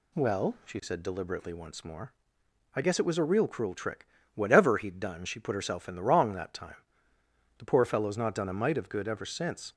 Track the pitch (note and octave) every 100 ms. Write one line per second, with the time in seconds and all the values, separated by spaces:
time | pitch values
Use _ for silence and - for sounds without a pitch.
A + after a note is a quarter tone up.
0 | _ E3+ B2+ G2 D3+ - - G2+ - F2
1 | F#2+ F#2 F2 F2 F2+ E2+ E2 - E2 D#2+
2 | A#2 _ _ _ _ _ _ - D#3+ F3
3 | F3 E3 D#3 G3+ E3+ - G#2 F2+ - -
4 | - _ _ - G2+ D#3 E3 G#2 G#2 F2+
5 | G2 E2+ F#2 A#2 - G2+ - F2+ - F2+
6 | G#2 E3+ A#2+ F#2 D#2+ - E2 - _ _
7 | _ _ _ _ _ _ - C#3 A#2+ A2+
8 | G#2 G2+ A2+ G2 G2 F#2+ A#2+ D#3 F2+ G#2
9 | G2+ A2 - - E3+ G#2+ -